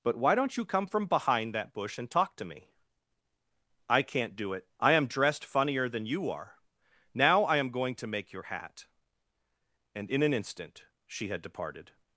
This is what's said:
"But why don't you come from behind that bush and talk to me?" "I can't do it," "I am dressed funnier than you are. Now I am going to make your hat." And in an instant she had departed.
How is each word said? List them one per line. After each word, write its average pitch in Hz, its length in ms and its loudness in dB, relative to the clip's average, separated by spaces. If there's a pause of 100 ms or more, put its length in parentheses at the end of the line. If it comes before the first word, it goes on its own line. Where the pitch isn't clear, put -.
"But 113 140 2
why 139 180 6
don't 254 220 0
you 233 80 -4
come 196 220 0
from 214 180 0
behind 120 480 2
that 104 200 -4
bush 107 260 -6
and 120 100 -8
talk 185 280 2
to 107 80 -8
me?" - 280 -14 (1120)
"I 123 140 6
can't 120 340 -4
do 101 160 -4
it," 92 160 -6 (120)
"I 127 120 6
am 156 160 4
dressed 139 360 0
funnier 135 460 0
than 113 160 -4
you 147 240 -4
are. 78 300 -8 (520)
Now 160 320 6
I 156 140 2
am 135 140 0
going 127 240 -2
to 110 180 -6
make 104 200 -6
your 92 200 -8
hat." 85 320 -10 (1080)
And 104 160 -6
in 139 100 2
an 147 140 4
instant 90 500 -8 (220)
she - 220 -8
had 92 120 -4
departed. 78 520 -10 (240)